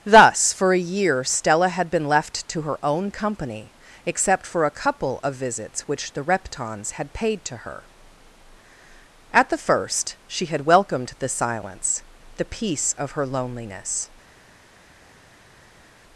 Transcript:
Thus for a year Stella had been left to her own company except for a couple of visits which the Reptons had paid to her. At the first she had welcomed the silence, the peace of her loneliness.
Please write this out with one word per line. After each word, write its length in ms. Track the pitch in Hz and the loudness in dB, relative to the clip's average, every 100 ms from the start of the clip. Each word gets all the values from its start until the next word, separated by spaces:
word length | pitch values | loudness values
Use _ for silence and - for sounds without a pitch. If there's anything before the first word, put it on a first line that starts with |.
Thus 480 | 208 220 143 - - | 10 10 10 8 0
for 220 | - 190 | 2 2
a 60 | 185 | 2
year 440 | 175 196 190 131 | 0 0 2 2
Stella 460 | 131 - 175 160 185 | 0 0 4 4 4
had 220 | 175 170 | 0 0
been 160 | 175 147 | 0 4
left 400 | 147 - - - | 2 2 -10 -8
to 160 | 170 | -8
her 200 | 151 131 | -6 -4
own 280 | 147 151 202 | -2 -2 -4
company 640 | - 214 214 143 107 - - - - | -4 -6 -4 -8 -8 -14 -20 -20 -8
except 440 | - - - 190 - | -6 -2 2 2 0
for 180 | 175 | 0
a 80 | 147 | 0
couple 460 | - 277 294 147 120 | 0 -4 -2 -4 -2
of 160 | 139 | -6
visits 520 | 131 131 113 107 - - | -4 -6 -6 -8 -10 -6
which 260 | 143 - | -6 -6
the 100 | - | -6
Reptons 680 | 139 185 - - 113 107 107 | -2 -2 -2 -10 -10 -8 -10
had 220 | - 143 | -10 -10
paid 320 | - 220 208 | -4 -4 -4
to 120 | - 113 | -8 -12
her. 320 | - 64 - - - - - - - - - - - - - _ - | -12 -14 -18 -20 -20 -20 -20 -20 -20 -20 -20 -20 -20 -20 -20 _ 2
At 180 | 226 - | 2 2
the 100 | 320 | -2
first 580 | - 127 98 - - - | 0 0 0 -6 -6 -12
she 220 | - - 135 | -12 -8 -4
had 180 | 156 | -2
welcomed 480 | 139 175 202 147 123 - | 6 6 6 -6 -6 -8
the 100 | 131 | -8
silence, 760 | - 120 113 101 87 - - - - - | -2 -2 -4 -8 -6 -4 -4 -8 -20 -20
the 100 | - | -10
peace 480 | - - 220 143 - | -8 -6 -4 -2 -4
of 180 | - 143 | -4 -6
her 160 | 156 135 | -6 -4
loneliness. 840 | 131 127 120 113 95 - - - - - - - - - - - - - - - - - - - - - - - | -4 -6 -8 -12 -12 -8 -8 -8 -16 -20 -20 -20 -20 -20 -20 -20 -20 -20 -20 -20 -20 -20 -20 -20 -20 -20 -20 -20